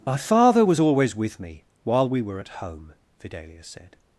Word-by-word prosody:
My 130 0 -4
father 230 - +3
was 175 -6 +1
always 135 -7 +1
with 110 0 -8
me 80 -5 -18 0.2
while 125 +3 -1
we 130 -1 -3
were 100 -4 -10
at 95 - -14
home,' 80 -4 -16 0.2
Fidelia 80 +1 -18
said. - - -21
115 Hz, 185 wpm, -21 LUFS, 85-140 Hz, 0.2 s, father